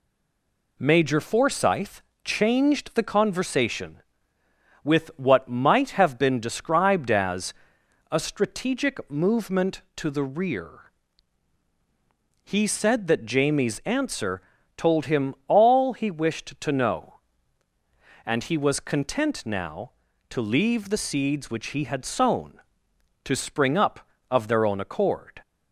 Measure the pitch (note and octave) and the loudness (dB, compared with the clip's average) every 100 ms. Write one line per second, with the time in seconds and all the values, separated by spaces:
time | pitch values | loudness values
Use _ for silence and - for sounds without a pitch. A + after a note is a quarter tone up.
0 | _ _ _ _ _ _ _ _ C3 E3+ | _ _ _ _ _ _ _ _ 4 4
1 | D3+ D3 - A3 C4+ - G#2 F#2+ G3 - | 4 0 0 2 2 2 2 2 -4 -12
2 | _ _ - - G#3+ B3 C#4+ D4 - - | _ _ -10 0 2 4 2 0 -2 -4
3 | - G#3 G#3+ F3 F3 C#3+ A2+ - E2+ D#2 | 0 2 2 0 -2 0 0 -2 -10 -14
4 | _ _ _ _ _ _ _ _ C#3+ D#3 | _ _ _ _ _ _ _ _ 2 2
5 | - - C3 C3 - B2 C#3 A3 C#4 - | 2 -4 6 6 4 0 4 4 2 2
6 | F3 A#2+ C3+ B2+ A2+ - - D#3+ F#3+ F#3+ | 2 4 0 0 -4 -8 -2 2 2 0
7 | A#2+ G#2 F#2+ F2+ - - _ _ _ _ | 2 2 2 -4 -8 -14 _ _ _ _
8 | _ D#3+ - - G3 - B3+ B3+ C#4 - | _ -6 -6 -4 -4 -2 -6 -4 -4 -6
9 | - C#3+ F3+ A#3 G3 F#3 F#3 - _ - | -8 -2 0 -2 -2 -2 -2 -6 _ -8
10 | D#3+ C#3+ C#3 C#3 F#3+ G#2 E2 - - _ | -6 -4 -6 -4 -4 -6 -8 -20 -20 _
11 | _ _ _ _ _ _ _ _ _ _ | _ _ _ _ _ _ _ _ _ _
12 | _ _ _ _ - G3+ G#3+ - G#3+ A#3+ | _ _ _ _ -4 -2 0 0 0 0
13 | F3 D#3+ A2 B2+ C#3+ D3+ B2 G#2 - B3 | 0 -2 0 0 2 2 0 -2 -4 -4
14 | C4 - G2 F2+ _ _ _ - E3 D#3+ | -4 -4 -6 -6 _ _ _ -2 0 2
15 | C3 D3+ C3+ - - F#3 A3+ C4 C4 G#3+ | 0 -2 -2 -8 2 6 6 6 2 -2
16 | G#3+ D#3 D#3+ - - C#3 - C#3 A#2+ E2 | -6 -2 -2 -2 -14 -8 -2 0 0 -2
17 | - - _ _ _ _ _ _ _ _ | -8 -20 _ _ _ _ _ _ _ _
18 | _ - - A#2 - D#3+ C#3+ C3+ - D3 | _ -14 -4 -4 -2 0 0 -2 -2 -4
19 | C#3 - D4+ - A2 G2+ E2+ D#2+ A#2+ _ | -2 -2 -2 -4 -6 -4 -6 -10 -14 _
20 | _ _ _ - G#2+ B2 A3 A#3 G3 G#3 | _ _ _ -6 0 0 2 -2 -4 -6
21 | - C#3+ C#3 D3 - A2+ - C#3+ D3+ C3+ | -4 -2 -2 -4 -6 -8 -6 -8 -6 -6
22 | - - B3+ B2+ D2 - _ _ _ _ | -6 0 0 0 -6 -20 _ _ _ _
23 | _ _ - C3 - - C3 E3+ F#3+ - | _ _ -4 -4 -4 0 2 4 0 -2
24 | _ _ _ B2+ G#2+ A2+ A2 G2 G2 - | _ _ _ -2 2 2 2 0 -6 -2
25 | F#3+ - - - _ _ _ | -2 -2 -8 -20 _ _ _